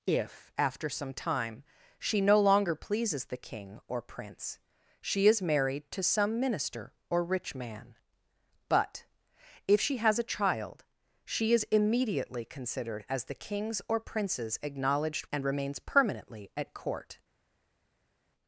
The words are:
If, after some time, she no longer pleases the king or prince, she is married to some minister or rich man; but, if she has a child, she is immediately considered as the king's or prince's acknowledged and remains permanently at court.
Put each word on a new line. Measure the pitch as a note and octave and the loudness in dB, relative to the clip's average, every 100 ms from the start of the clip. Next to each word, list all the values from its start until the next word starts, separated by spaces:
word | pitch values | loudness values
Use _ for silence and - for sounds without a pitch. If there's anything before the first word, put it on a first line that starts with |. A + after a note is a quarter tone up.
| - | 2
If, | C#3+ G#2+ - - - | 0 0 -8 -10 -2
after | C#3 - D3+ | -2 0 -6
some | - C3+ | -4 -6
time, | C3 F3 C#3 A2+ A2+ - _ - _ | -4 -2 0 -2 -8 -18 _ -20 _
she | - G#3 | -2 2
no | G3 G#3 | 6 6
longer | G3+ G3+ F#3+ | 6 4 2
pleases | D#3 - G#3+ A#3 C#3+ | -4 -2 -2 0 -2
the | - B2+ | -6 -10
king | - A2+ G2 G#2+ _ | -8 -10 -10 -14 _
or | B2 | -8
prince, | - - G#2 - - - _ _ _ _ | -6 -12 -12 -10 -10 -10 _ _ _ _
she | - G3+ G3+ | -4 6 6
is | A3 | 6
married | F3+ D3 C3+ C#3 _ | 2 2 2 -2 _
to | - | -4
some | F3+ - G#3 A3+ | 0 2 2 2
minister | C4 F#3 - A#2 G#2 _ _ | 0 0 -4 -6 -10 _ _
or | E3+ | 0
rich | E3+ F#3 - | 2 -2 -2
man; | C3 A#2+ G#2+ A2 - _ _ _ _ _ _ _ | -8 -8 -10 -14 -20 _ _ _ _ _ _ _
but, | D3 - - - _ _ _ - - - | 2 2 -6 -18 _ _ _ -20 -10 2
if | G#3 | 2
she | - C4 | 4 2
has | A3 G#3+ | 2 2
a | |
child, | A3+ - G3+ A#2 G2 - _ _ _ _ | -2 0 0 0 -4 -10 _ _ _ _
she | - - A3 | -8 -2 4
is | A#3 | 2
immediately | - G#3+ G#3 A#3+ A#3+ D#3 - B2 | 4 2 4 2 2 -2 -2 -6
considered | A#2 C3+ B2 - A#2 G#2+ - | -8 -8 -6 -6 -4 -6 -4
as | C3+ | -6
the | - | -4
king's | C#3 - G3+ G#3+ G#3+ - | -10 -6 -4 -2 -6 -2
or | A3+ | -4
prince's | - A3 G3+ - A2+ - | -2 -4 -2 -4 -4 -4
acknowledged | D3 C#3 C3+ C#3+ D#3 D#3 - | -6 -2 0 2 0 -4 -6
and | D3 | -2
remains | C3+ C#3+ C#3 C#3+ | 0 -2 -4 -6
permanently | - C#4+ A#3+ A2+ - A2 G2+ - | 0 2 2 -2 -8 -14 -8 -8
at | D3+ | -8
court. | - D3+ F#2+ - - _ _ _ _ _ _ _ _ _ _ _ _ | -6 -4 -4 -8 -20 _ _ _ _ _ _ _ _ _ _ _ _